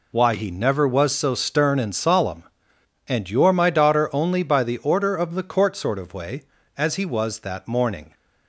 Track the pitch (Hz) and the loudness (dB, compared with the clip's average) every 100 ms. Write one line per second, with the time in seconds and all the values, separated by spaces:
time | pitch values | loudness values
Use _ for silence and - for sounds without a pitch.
0 | _ 113 120 107 104 90 120 139 139 127 | _ 2 2 2 -4 0 0 2 2 2
1 | 143 - 143 123 - 151 143 139 110 - | 2 0 -2 -2 -2 2 2 2 -2 -2
2 | 165 185 113 80 - _ _ _ _ _ | 2 2 0 -6 -16 _ _ _ _ _
3 | - 123 90 110 180 185 175 156 151 151 | -4 -4 0 2 4 4 2 4 4 2
4 | 151 143 170 180 151 143 120 120 143 185 | 0 -2 0 -2 0 0 0 -2 0 0
5 | 196 185 170 175 185 - 196 - 131 98 | 0 -2 -4 -6 -4 0 0 0 -4 -4
6 | 87 95 85 135 _ _ _ - 156 175 | -8 -10 -8 -10 _ _ _ -4 -4 -2
7 | 190 113 113 101 95 92 - 123 120 85 | -4 -2 -2 -6 -8 -8 -4 0 0 -2
8 | 76 _ _ _ | -12 _ _ _